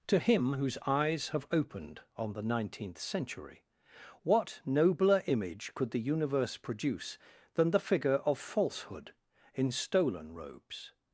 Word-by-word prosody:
To 195 - +5
him 205 - +3
whose 135 -2 -2
eyes 150 +2 +1
have 150 -2 -3
opened 160 -3 -2 0.2
on 110 -2 -4
the 105 - -7
nineteenth 105 -5 -4
century, - - -6 0.6
what - - +2
nobler 180 +7 +5
image 105 -6 -2
could 130 -4 -2
the 125 - -1
universe 140 -1 0
produce 115 -3 -4 0.4
than 165 0 +3
the 200 - +5
figure 150 -9 +2
of 145 -2 0
Falsehood - - -3 0.4
in 130 0 0
stolen 120 - 0
robes? 85 0 -13
135 Hz, 135 wpm, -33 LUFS, 115-160 Hz, 0.6 s, To